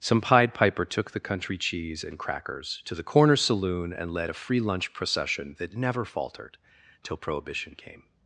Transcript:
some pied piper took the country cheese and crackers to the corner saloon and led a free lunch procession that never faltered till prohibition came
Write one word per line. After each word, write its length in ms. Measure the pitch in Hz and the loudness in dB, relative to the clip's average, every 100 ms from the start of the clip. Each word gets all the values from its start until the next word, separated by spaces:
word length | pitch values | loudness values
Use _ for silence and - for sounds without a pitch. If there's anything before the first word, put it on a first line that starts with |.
some 160 | - 113 | 4 2
pied 360 | - 127 120 | 8 8 8
piper 280 | - 104 - | 4 4 4
took 280 | 90 - - | -2 -2 -4
the 80 | 104 | -6
country 400 | - 98 - 92 | -4 -4 -4 -4
cheese 440 | - 87 82 78 | -4 -4 -6 -8
and 140 | 80 78 | -8 -8
crackers 640 | - 73 73 69 - - | -6 -4 -6 -10 -8 -10
to 100 | - | -8
the 80 | 82 | -8
corner 320 | - 147 151 | 2 6 8
saloon 580 | 143 - 107 92 90 85 | 6 4 0 0 -2 -4
and 180 | 85 85 | -6 -4
led 200 | 85 85 | -4 -4
a 40 | |
free 280 | 82 - 123 | -6 -2 0
lunch 320 | 107 92 - | 0 -2 -4
procession 640 | - 90 98 71 - 71 71 | -6 -4 -2 -2 -4 -6 -8
that 180 | 87 | -8
never 300 | 101 127 123 | -2 -2 -2
faltered 540 | 110 - 65 - - - _ _ _ _ | -4 -6 -6 -10 -18 -20 _ _ _ _
till 140 | - 78 | -10 -8
prohibition 560 | - 73 71 71 76 | -4 -6 -6 -10 -10
came 280 | 71 - - _ _ | -16 -20 -20 _ _